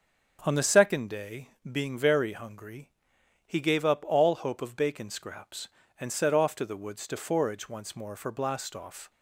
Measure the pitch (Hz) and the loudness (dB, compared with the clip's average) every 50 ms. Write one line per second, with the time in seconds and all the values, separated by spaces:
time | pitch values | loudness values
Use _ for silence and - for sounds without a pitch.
0 | _ _ _ _ _ _ _ - - 156 143 143 135 - - 202 202 196 185 147 | _ _ _ _ _ _ _ -4 -2 0 2 2 0 6 8 8 8 8 2 -4
1 | 117 101 107 104 101 101 110 131 131 _ _ _ _ 139 123 143 139 139 127 120 | -4 -6 -8 -8 -8 -10 -12 -14 -14 _ _ _ _ -6 -4 -4 -4 -4 -4 2
2 | 135 147 151 147 127 110 101 98 117 110 104 104 107 107 110 135 143 _ _ _ | 4 4 6 6 2 -2 -4 -10 -12 -14 -14 -14 -14 -14 -14 -16 -18 _ _ _
3 | _ _ _ _ _ _ _ _ _ _ - 160 135 156 156 156 151 156 147 143 | _ _ _ _ _ _ _ _ _ _ -4 0 2 4 2 4 4 2 2 2
4 | - - 160 139 151 170 165 - - 135 117 - 131 120 120 - 147 147 139 - | 2 2 6 6 6 6 4 2 -2 -4 -4 -4 -8 -8 -2 0 0 0 0 -6
5 | 113 104 - - - 101 90 101 - _ - - - - _ _ _ _ _ _ | -10 -10 -10 -10 -10 -12 -14 -14 -16 _ -14 -14 -14 -14 _ _ _ _ _ _
6 | 127 123 - - 165 147 147 156 160 147 - - 131 107 107 98 101 104 104 - | -8 -6 -2 0 2 4 6 6 4 4 0 -4 -6 -6 -6 -8 -8 -10 -10 -10
7 | - - 135 123 - - 165 165 147 110 104 104 - - 120 107 104 - - - | -8 -8 -8 -8 -4 -2 0 0 2 0 -2 -6 -10 -12 -12 -12 -12 -12 -12 -10
8 | 110 104 101 - - 127 113 131 135 131 135 135 - - - 90 87 92 - - | -10 -10 -10 -8 -8 -8 -6 -4 -4 -4 -4 -6 -8 -10 -12 -12 -14 -12 -16 -16
9 | - - _ _ | -20 -20 _ _